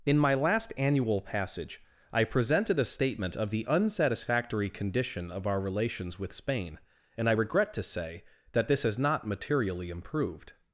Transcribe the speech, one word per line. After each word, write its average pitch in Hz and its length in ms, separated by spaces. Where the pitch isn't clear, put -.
In 143 120
my 143 160
last 165 440
annual 131 440
passage 90 600
I 113 120
presented 147 560
a 127 60
statement 104 500
of 104 160
the 110 160
unsatisfactory 120 1000
condition 95 600
of 95 160
our 98 140
relations 95 580
with 98 140
Spain, 92 460
and 113 140
I 113 40
regret 113 420
to 104 100
say 85 400
that 117 140
this 139 160
has 110 140
not 143 300
materially 95 600
improved. 87 640